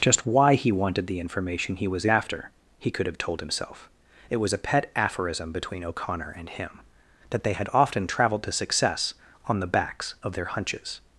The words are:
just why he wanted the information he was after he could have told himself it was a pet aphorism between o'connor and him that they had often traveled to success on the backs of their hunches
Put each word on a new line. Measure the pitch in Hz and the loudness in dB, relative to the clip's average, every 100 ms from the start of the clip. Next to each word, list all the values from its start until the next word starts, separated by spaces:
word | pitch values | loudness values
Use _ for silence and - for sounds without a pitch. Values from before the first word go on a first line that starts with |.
just | 135 - | 6 4
why | 120 123 143 | 4 6 6
he | 135 120 | 6 4
wanted | 95 95 92 92 | 2 2 0 -2
the | 90 | -6
information | 85 - 92 87 - | -4 -4 -4 -4 -4
he | 92 98 | -2 -2
was | 92 | 2
after | 104 110 - 78 - _ _ _ | 4 4 2 -10 -10 _ _ _
he | 123 | -4
could | - | -2
have | 90 80 | -4 -2
told | - 85 | -4 -4
himself | 76 - - - - _ _ - - | -4 -6 -6 -10 -20 _ _ -20 -4
it | 120 | 0
was | 101 | 0
a | 101 | 0
pet | - 143 - | 2 0 2
aphorism | - 104 - 90 80 82 | 0 0 0 -4 -4 -6
between | 85 - 92 | -6 -6 -6
o'connor | 85 - - 87 78 87 | -8 -6 -6 -6 -6 -10
and | 85 | -12
him | - 87 - - _ _ _ - | -8 -10 -10 -20 _ _ _ -6
that | 113 | -2
they | 113 | -2
had | 95 101 | -2 2
often | 127 139 110 92 | 4 4 2 -2
traveled | - 117 107 | 2 2 2
to | 104 | -2
success | - 101 - 117 80 - - - _ | -4 -2 2 2 0 -6 -8 -20 _
on | - 107 | -2 -2
the | 90 | 2
backs | 101 87 - - - | 0 0 -8 -12 -8
of | - | -6
their | 92 | -4
hunches | 87 - 95 - - - _ | -4 -4 -4 -6 -10 -14 _